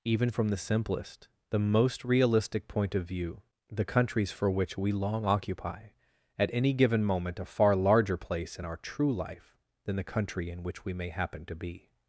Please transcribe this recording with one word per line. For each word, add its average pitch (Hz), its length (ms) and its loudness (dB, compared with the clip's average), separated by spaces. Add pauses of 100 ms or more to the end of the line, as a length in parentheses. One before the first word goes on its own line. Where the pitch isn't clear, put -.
Even 117 280 2
from 110 180 0
the 101 80 0
simplest, - 720 -4 (220)
the 107 80 0
most 107 440 4
realistic 120 640 2
point 101 280 -2
of 90 100 0
view, 87 380 -6 (260)
the 104 160 -2
countries 117 460 0
for - 180 0
which 95 260 -2
we 98 160 0
long 104 340 -2
occupy, 104 640 -2 (500)
at 101 120 2
any 131 220 2
given 117 320 4
moment, 90 340 -2
a 92 60 -6
far 104 300 4
larger 98 420 4
place 87 400 -8
in 87 80 -8
our 82 140 -8
true - 340 -2
life - 460 -8 (260)
than 98 140 -2
the 95 60 -2
country 95 460 -4
in 87 140 -10
which - 220 -8
we 95 80 -4
may 90 160 -6
happen 82 360 -6
to 85 100 -8
be. 87 340 -12 (180)